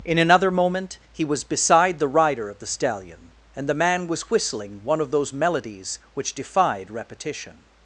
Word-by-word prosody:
In 165 -1 -1
another 180 +3 +7
moment 185 +1 -1
he 160 - -4
was 150 -4 -2
beside 175 -1 +4
the 150 - +1
rider 150 -6 +2
of 100 - -15
the - - -15
stallion, 85 -3 -5 0.2
and 135 +2 -7
the - - +3
man 175 +3 +1
was 165 -1 -5
whistling 105 - -2
one 155 +6 0
of 155 - -3
those 145 -2 0
melodies 115 - -3
which - - -4
defied - - 0
repetition. - - -11
155 Hz, 175 wpm, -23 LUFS, 130-175 Hz, 0.2 s, another